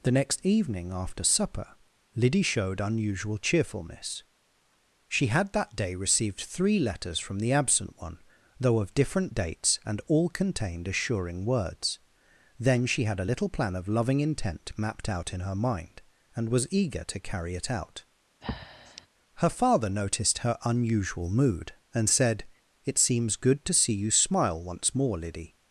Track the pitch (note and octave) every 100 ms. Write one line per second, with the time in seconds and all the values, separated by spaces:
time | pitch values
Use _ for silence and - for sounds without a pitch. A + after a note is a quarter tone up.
0 | C3 B2+ C3+ - F#3 A3 D#3+ F#2+ F2 F#2
1 | F#2 - - - G#3 - - - _ _
2 | _ A2+ B2 F#3+ F#3 - F#2+ F#2+ G2+ A2+
3 | G#2+ F#2+ G#2+ G#2+ - E3+ - G2 E2+ -
4 | - - _ _ _ _ _ _ _ _
5 | _ - B2 C3+ G3 G#3 - G#2+ F#2+ F#2
6 | F#2+ - A2 - - - F#3+ G#3+ A#2+ F2+
7 | F2+ E2+ - G2 A2+ C#3+ C#3 - - -
8 | E2+ F2 - _ _ - B2 A2+ G2 -
9 | B2 F#3+ F#3+ - E2+ - - - - G#2+
10 | - D#3 E3+ - F#3+ - G2+ E2+ F2 F#2
11 | - A2 F2 F2 G#2 C3 E2+ - - -
12 | _ _ _ _ _ - A#2 B2 B2 -
13 | A2 G2 F#2 - G3+ - A2+ F#2 F#2 A2
14 | A#2 C#3 D3 D3+ G#2 D#2 - - G#2+ -
15 | - F2+ E2+ F#2 F#2 G2 B2 F#2+ D#2+ -
16 | - _ _ - A2+ B2 A#2 G3 F3+ -
17 | - G2 - F#2+ E2+ F2+ - A2+ D#2 -
18 | _ _ _ _ - - - - - -
19 | _ _ _ - E3+ - B3+ G#3+ G#2 G2+
20 | G2+ - G#2+ - A#2+ A#2 B2 A#2+ A2+ A2+
21 | F#2 - F2 G#2+ C#3 E2+ D#2 - _ A#2
22 | G#2+ - A#2+ G#2+ - _ _ _ - -
23 | - A#2+ A#2 - B2 C#3 - F3+ - G2+
24 | G#2+ - - F#3+ A#2+ D#2+ F2+ F2 - B2+
25 | C3+ F2+ E2 D#2+ D#2+ _ _